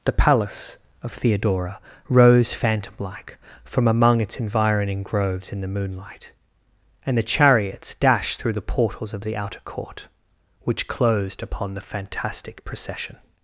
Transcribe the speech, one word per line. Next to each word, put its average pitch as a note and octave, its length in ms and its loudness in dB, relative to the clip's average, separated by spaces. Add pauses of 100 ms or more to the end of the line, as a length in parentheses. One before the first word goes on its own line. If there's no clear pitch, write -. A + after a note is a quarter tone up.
The B2 60 2
palace - 680 2 (240)
of A#2 80 -6
Theodora G2 680 0 (300)
rose B2 440 8
phantom A2 440 -2
like - 400 -10 (260)
from A#2+ 240 2
among A#2 320 6
its A2 200 -4
environing G#2 640 0
groves F#2+ 480 -2
in G2 100 -6
the F#2+ 60 -6
moonlight, F#2+ 680 -8 (720)
and B2+ 120 0
the A2+ 60 2
chariots A#2 720 2
dashed - 440 0
through A2+ 160 -2
the G#2 80 -4
portals A2+ 500 -2
of G#2 100 -8
the G#2+ 140 -6
outer G2+ 240 -8
court, - 480 -12 (540)
which - 260 -4
closed G#2+ 540 0
upon G2 320 -6
the F#2+ 80 -8
fantastic - 840 -8
procession. - 540 -8 (260)